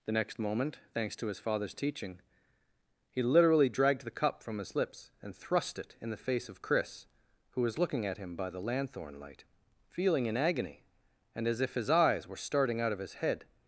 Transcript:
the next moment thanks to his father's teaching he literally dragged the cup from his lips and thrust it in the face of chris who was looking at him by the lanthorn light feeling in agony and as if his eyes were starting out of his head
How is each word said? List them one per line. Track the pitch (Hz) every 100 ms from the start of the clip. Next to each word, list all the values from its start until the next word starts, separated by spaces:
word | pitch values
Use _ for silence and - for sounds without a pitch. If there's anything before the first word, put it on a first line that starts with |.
the | -
next | 110 110 -
moment | 107 107 147 - _
thanks | 117 107 -
to | 110
his | 98
father's | 113 107 101
teaching | - 143 143 98 90 _ _ _ _ _ _ _ _ _
he | -
literally | 120 156 170 160 131
dragged | 113 135 131
the | 117
cup | - 147 -
from | - 107
his | 98
lips | - 123 - - _
and | 104
thrust | - - 180 - -
it | - -
in | 117
the | 107
face | - 123 -
of | 98
chris | - 139 - - - _ _ _ _
who | -
was | 120 110
looking | 165 131 101
at | 92
him | 92 87
by | 92
the | 87
lanthorn | 104 131 139 95 76 71
light | 71 71 - _ _ _ _
feeling | - 190 156 117
in | 110
agony | 160 151 87 - _ _ _ _ _
and | 123 117
as | 117
if | 127
his | 127 113
eyes | 165 151 95 82
were | 95
starting | - 143 131 113
out | 117
of | 98
his | 95
head | - 160 101 - _